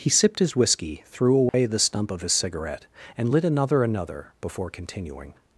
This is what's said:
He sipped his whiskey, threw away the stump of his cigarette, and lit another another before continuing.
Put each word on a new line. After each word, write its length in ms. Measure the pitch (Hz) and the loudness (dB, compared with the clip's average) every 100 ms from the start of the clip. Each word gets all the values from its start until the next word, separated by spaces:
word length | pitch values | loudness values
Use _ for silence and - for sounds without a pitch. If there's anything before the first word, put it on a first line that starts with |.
He 80 | 147 | 2
sipped 300 | - 214 - | 4 4 4
his 160 | 175 | 0
whiskey, 480 | 123 113 - 78 76 | 4 2 2 -4 -10
threw 320 | - - 127 135 | -16 0 4 4
away 300 | 123 131 120 | 4 2 0
the 100 | 107 | 0
stump 320 | - 101 104 | 0 0 -4
of 120 | 92 | -6
his 120 | 87 | -2
cigarette, 540 | - 95 82 78 73 - - - | -2 -2 -6 -8 -10 -14 -20 -16
and 140 | - 117 | -4 2
lit 160 | 147 | 2
another 400 | 170 143 135 147 | 2 0 2 2
another 500 | 117 107 82 73 - _ | 2 -2 -4 -10 -14 _
before 300 | 87 - 87 | -10 -8 -8
continuing. 640 | - 87 - 82 65 71 - _ | -8 -12 -10 -10 -12 -16 -20 _